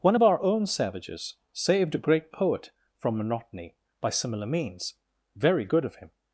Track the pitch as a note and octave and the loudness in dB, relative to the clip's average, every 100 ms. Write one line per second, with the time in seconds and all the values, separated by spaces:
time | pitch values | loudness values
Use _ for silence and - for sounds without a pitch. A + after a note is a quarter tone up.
0 | F3+ A3+ A3+ E3 F3+ A3 G3+ - G#2+ F2+ | 4 6 6 6 2 2 -2 -2 -4 -4
1 | - E2+ - - _ - - G3 E3+ C3+ | -10 -12 -12 -16 _ -4 0 2 2 0
2 | C#3+ D#3 D#3 - F#3 G#2 - _ _ _ | 2 2 0 -2 0 0 -6 _ _ _
3 | A#2+ A2 G#2+ A#2 - F#2 E2+ _ _ _ | -4 -2 -2 -4 -6 -14 -14 _ _ _
4 | A2 - B2+ G#2+ G#2 E3+ B2 - - - | -4 -4 -4 -6 -4 -4 -4 -8 -14 -14
5 | _ _ _ - D3+ F3+ F#2+ D#3+ B2+ - | _ _ _ 0 0 0 0 0 0 -10
6 | D#3+ _ _ | -20 _ _